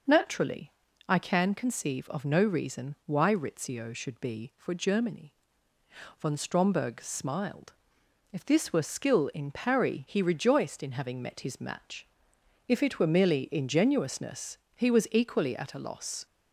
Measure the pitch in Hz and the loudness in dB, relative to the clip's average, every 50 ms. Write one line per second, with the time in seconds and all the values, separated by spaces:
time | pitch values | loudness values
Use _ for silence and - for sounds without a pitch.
0 | _ - 294 339 370 - - - 160 - - - - - _ _ _ _ _ _ | _ 6 6 6 4 2 -2 -2 -2 -2 -2 -10 -12 -18 _ _ _ _ _ _
1 | _ - 190 175 - - - 175 180 196 202 - - 247 - - - 151 131 131 | _ 4 4 4 4 2 2 2 2 2 0 -2 -2 -4 -4 -2 -4 -4 -4 -4
2 | - - - 139 123 143 147 175 208 220 180 143 135 - - - 123 139 147 _ | -6 -6 -6 -4 -2 2 4 4 4 4 2 -2 -4 -4 -8 -8 -10 -10 -12 _
3 | _ - 147 143 156 196 220 190 139 110 _ - - - 127 117 113 117 120 - | _ -2 2 2 4 4 2 0 -2 -6 _ -8 -10 -8 -8 -8 -8 -10 -10 -8
4 | - 139 120 _ - 127 110 110 113 - _ _ - - 180 180 - 196 196 220 | -8 -8 -8 _ -6 -6 -6 -6 -10 -12 _ _ -8 -6 -6 -2 0 0 0 0
5 | 240 220 156 - - 147 _ _ _ _ _ _ _ _ _ _ _ _ - - | 0 -2 -6 -10 -16 -20 _ _ _ _ _ _ _ _ _ _ _ _ -20 -20
6 | - - - _ - 156 147 143 - - - 175 185 202 185 156 131 120 113 - | -20 -20 -14 _ -2 -2 -2 -2 -4 0 2 4 4 4 4 2 0 -2 -6 -10
7 | - - - - - 139 135 180 208 170 - - - - _ _ _ _ _ _ | -12 -10 -10 -6 -6 -4 -4 -4 -4 -6 -8 -12 -20 -20 _ _ _ _ _ _
8 | _ _ _ _ _ _ - 175 - - 285 311 - - - 165 143 - - - | _ _ _ _ _ _ -12 -12 0 2 2 2 2 2 0 0 0 0 -8 -2
9 | - 277 262 180 143 - - 151 143 143 - - - 247 262 262 196 127 - - | 2 4 4 4 4 2 -2 -6 -8 -8 -8 -4 -2 0 2 2 2 2 0 -4
10 | 135 - - 202 185 175 175 143 - 233 277 294 196 139 - - 156 135 120 131 | -10 -4 -2 0 2 2 0 2 4 4 4 4 2 0 -6 -10 -8 -6 -6 -6
11 | 135 123 127 127 127 - - - - 139 - - 123 - - - _ _ - - | -6 -6 -6 -6 -8 -8 -10 -8 -10 -10 -8 -8 -8 -8 -8 -10 _ _ -16 -16
12 | - _ _ _ _ _ _ _ _ _ _ _ _ - 247 - 285 262 - - | -16 _ _ _ _ _ _ _ _ _ _ _ _ 0 2 2 2 -2 2 2
13 | 190 160 160 180 196 185 156 143 - - - 160 135 123 135 160 208 262 285 254 | 2 4 6 6 6 6 4 2 0 -4 -4 -4 -2 2 4 4 4 4 4 2
14 | 143 135 - - 127 117 - - - - - _ _ _ _ _ 233 247 233 226 | 0 -4 -6 -8 -10 -10 -10 -12 -14 -14 -14 _ _ _ _ _ 2 6 6 4
15 | - - - 220 240 - - 220 165 131 110 113 131 - - 139 131 113 - - | 4 4 2 0 0 2 0 0 0 0 -2 -4 -8 -10 -10 -10 -10 -10 -10 -10
16 | - - - - - _ _ _ _ _ | -10 -10 -10 -10 -12 _ _ _ _ _